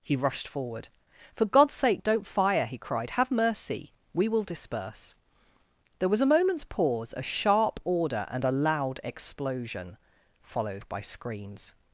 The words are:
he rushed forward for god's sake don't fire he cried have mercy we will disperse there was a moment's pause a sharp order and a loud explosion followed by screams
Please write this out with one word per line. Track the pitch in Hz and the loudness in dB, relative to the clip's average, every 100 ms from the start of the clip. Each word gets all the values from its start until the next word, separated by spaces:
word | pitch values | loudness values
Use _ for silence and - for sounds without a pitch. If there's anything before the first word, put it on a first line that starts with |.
he | - | -2
rushed | 139 135 - - | 0 0 -2 -8
forward | 143 127 113 - _ _ - - | -8 -6 -8 -12 _ _ -20 -20
for | - | -2
god's | 220 277 294 | 6 8 8
sake | - 254 202 | 4 2 2
don't | - 220 | 2 0
fire | 196 - 190 185 | 0 0 2 2
he | 113 120 | 0 -6
cried | - 120 120 | -4 -4 -2
have | - 254 | 0 0
mercy | 233 226 214 - 104 90 _ _ | 2 2 0 -4 -6 -8 _ _
we | 165 220 | 0 2
will | 220 | 2
disperse | 202 170 - 117 95 - - - _ _ _ _ _ _ _ _ | -2 -6 -4 -4 -6 -8 -10 -10 _ _ _ _ _ _ _ _
there | 185 | 0
was | 214 | 2
a | 269 | 4
moment's | 311 370 339 | 4 4 0
pause | - - 156 117 113 | -4 0 2 0 -4
a | - | -8
sharp | 127 - 214 208 220 - | -6 -2 2 4 2 -2
order | - 180 165 113 98 | -2 0 0 -2 -4
and | 127 131 | -2 0
a | |
loud | 135 156 156 131 131 | 2 2 0 -2 -4
explosion | - - - - 135 131 117 98 90 - _ _ _ _ | -10 -4 -6 -4 -4 -4 -6 -8 -10 -16 _ _ _ _
followed | - 123 107 98 - | -8 -6 -4 -6 -8
by | 101 | -4
screams | - - 123 104 101 104 - _ _ | -2 -2 -6 -8 -8 -4 -6 _ _